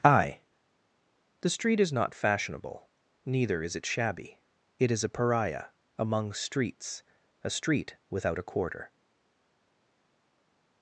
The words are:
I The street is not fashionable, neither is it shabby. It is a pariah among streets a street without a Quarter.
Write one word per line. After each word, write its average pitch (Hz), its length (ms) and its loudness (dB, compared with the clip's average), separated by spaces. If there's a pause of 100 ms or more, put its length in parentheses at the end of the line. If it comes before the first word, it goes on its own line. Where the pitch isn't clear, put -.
I 98 360 6 (1000)
The 180 100 0
street 226 280 2
is 175 140 2
not 120 220 0
fashionable, - 760 -2 (340)
neither 120 380 0
is 85 140 -4
it 82 100 -6
shabby. - 540 -4 (400)
It 127 100 4
is 113 140 2
a 107 60 -2
pariah 113 560 0 (340)
among 107 340 0
streets - 720 -4 (400)
a - 80 -2
street - 460 -2 (120)
without 92 300 -2
a 87 40 -10
Quarter. - 480 -4 (1900)